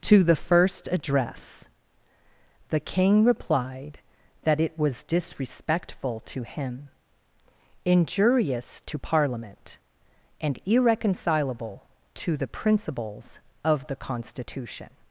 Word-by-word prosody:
To 205 -3 +9
the 170 -1 +6
first 175 +4 +3
address 140 -7 -1 1.0
the 155 - +2
King 190 +7 +4
replied 145 - 0 0.4
that 155 -1 +3
it 160 0 0
was 150 -6 0
disrespectful 155 -6 -3
to 130 - -8
him, 135 +1 -7 1.0
injurious 180 - +2
to 150 - -4
Parliament, 130 -9 -2 0.6
and 150 -3 -2
irreconcilable 175 - +1 0.3
to 165 - -1
the - - -3
principles 150 - -2 0.2
of 150 -4 +1
the 135 - -4
Constitution. 120 -1 -7
150 Hz, 95 wpm, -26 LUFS, 130-180 Hz, 1.0 s, To